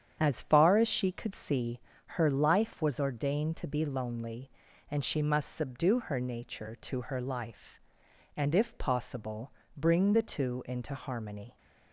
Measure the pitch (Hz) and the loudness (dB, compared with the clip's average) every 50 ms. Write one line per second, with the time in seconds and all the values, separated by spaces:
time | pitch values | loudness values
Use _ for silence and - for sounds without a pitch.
0 | _ _ _ - 156 151 - - - - - 147 156 170 196 220 233 - - - | _ _ _ 0 2 2 2 0 2 6 8 8 8 8 8 6 4 2 0 0
1 | - 185 - - - 214 - - - - 147 127 120 117 120 - - - - - | 0 -2 -2 -2 -6 -6 -6 -6 -2 -2 0 0 0 -2 -6 -8 -12 -20 -20 -20
2 | _ - - - 165 151 139 135 147 151 170 202 226 - - - 156 151 135 - | _ -10 0 2 2 4 4 4 4 4 4 2 2 -2 -4 -2 -2 0 0 0
3 | 143 139 127 113 - 139 143 147 151 156 165 - - 143 139 147 160 147 135 131 | -2 -2 -2 -2 -2 -2 0 0 0 -2 -2 -4 -6 -4 -2 -2 -2 0 -2 -4
4 | 127 120 120 117 117 117 113 120 131 - - _ _ _ - - _ - 147 147 | -4 -4 -4 -6 -6 -6 -8 -10 -12 -16 -20 _ _ _ -20 -20 _ -4 -4 -2
5 | 139 - - 156 147 151 151 151 - - - - 151 131 123 - 165 180 233 254 | -2 -2 -2 0 0 2 2 0 0 -2 -4 -4 -4 -6 -2 0 2 2 2 2
6 | - - 156 123 127 127 120 117 120 - - - 110 110 117 - - - - 127 | 0 -2 -2 -2 -2 -2 -4 -6 -8 -10 -12 -10 -10 -10 -10 -12 -8 -4 -4 -4
7 | 120 - 139 127 123 131 131 123 117 120 117 - - - - - - _ _ _ | -4 -4 -6 -6 -4 -4 -4 -6 -6 -8 -12 -18 -20 -20 -20 -20 -20 _ _ _
8 | _ _ _ _ _ _ _ - 143 147 143 185 233 - - _ - - 127 123 | _ _ _ _ _ _ _ -2 -2 2 2 2 2 0 -4 _ 0 0 0 0
9 | - - - 113 - 110 107 107 127 - - _ _ _ - 143 139 165 165 175 | -2 -6 -10 -10 -8 -8 -8 -8 -10 -12 -14 _ _ _ -10 0 2 2 4 4
10 | 190 202 208 226 220 - - - 135 127 123 123 - - 127 123 117 - 135 - | 4 4 4 2 0 0 -4 -2 -2 -2 -2 -6 -6 -6 -6 -6 -4 -6 -8 -8
11 | - - 127 117 110 107 104 104 104 120 - _ _ _ _ _ _ _ | -6 -6 -6 -6 -6 -6 -8 -10 -12 -14 -18 _ _ _ _ _ _ _